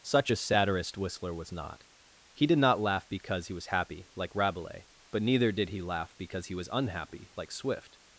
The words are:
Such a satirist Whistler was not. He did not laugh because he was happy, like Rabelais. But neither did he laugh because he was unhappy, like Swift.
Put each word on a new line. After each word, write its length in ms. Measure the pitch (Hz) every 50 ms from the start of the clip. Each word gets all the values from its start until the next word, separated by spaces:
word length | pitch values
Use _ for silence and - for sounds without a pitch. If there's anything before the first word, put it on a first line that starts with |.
| -
Such 280 | - - 143 139 -
a 60 | 117
satirist 600 | - - - 113 104 101 101 95 90 85 - -
Whistler 360 | 98 95 90 - - - 90 85
was 180 | 82 80 -
not. 320 | 90 85 73 76 - - - - - - - - - - - - -
He 120 | - 147
did 120 | 147 170
not 220 | 147 135 131 113 101
laugh 280 | 107 101 98 95 -
because 400 | - 101 95 - - 101 90 85
he 60 | - 98
was 140 | 85 -
happy, 400 | - 95 90 87 - 80 73 - - -
like 180 | 90 92 87 -
Rabelais. 520 | 104 101 98 85 90 82 - - 92 - - - - - -
But 100 | - 107
neither 300 | 107 117 131 127 120 113
did 180 | 101 104 101 87
he 120 | 107 95
laugh 340 | 87 87 87 82 82 - -
because 280 | - 92 - - 95 90
he 60 | - 92
was 140 | 92 90 -
unhappy, 580 | 107 127 139 107 87 87 76 - - 69 - - -
like 160 | - 82 -
Swift. 480 | - - - 135 117 - - - - - - - -